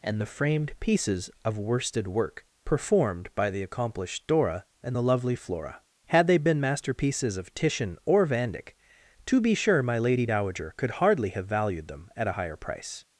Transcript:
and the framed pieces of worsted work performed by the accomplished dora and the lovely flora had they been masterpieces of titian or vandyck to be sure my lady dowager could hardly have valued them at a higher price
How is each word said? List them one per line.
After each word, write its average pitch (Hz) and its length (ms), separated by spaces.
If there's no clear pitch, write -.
and 107 160
the 107 60
framed 151 540
pieces 107 500
of 107 120
worsted 110 500
work 98 380
performed 120 720
by 104 140
the 98 140
accomplished 104 640
dora 107 380
and 120 120
the 120 80
lovely 123 340
flora 80 460
had 170 180
they 180 120
been 156 220
masterpieces 135 800
of - 160
titian 110 520
or 190 200
vandyck 120 480
to 254 140
be 226 140
sure 185 280
my 120 160
lady 120 280
dowager 101 540
could 127 140
hardly 175 380
have 95 180
valued 101 400
them 73 280
at 110 120
a 95 60
higher 85 240
price - 500